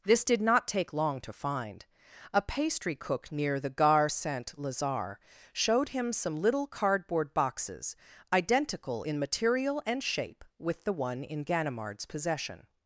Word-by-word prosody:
This 225 +4 +6
did 240 -3 +4
not 230 +3 +5
take 185 -6 -1
long 150 -3 0
to 110 - -11
find. 125 -6 -5 0.5
A 200 - +6
pastry 280 - -1
cook - - -5
near 145 -2 0
the 140 0 -4
Gare 150 +2 +6
Saint 140 -5 -3
Lazare 135 -1 -3 0.3
showed 245 +6 +3
him 245 -3 -2
some 175 -7 0
little 245 - +2
cardboard 175 - 0
boxes, 130 -3 -1 0.4
identical 185 - +2
in 150 -1 -3
material 255 - +1
and 245 +4 -1
shape - - -3
with 170 0 -4
the 205 - +1
one 130 -3 -4
in 150 -1 -6
Ganimard's 125 -11 -2
possession. 155 -2 -4
155 Hz, 150 wpm, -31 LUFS, 140-225 Hz, 0.5 s, This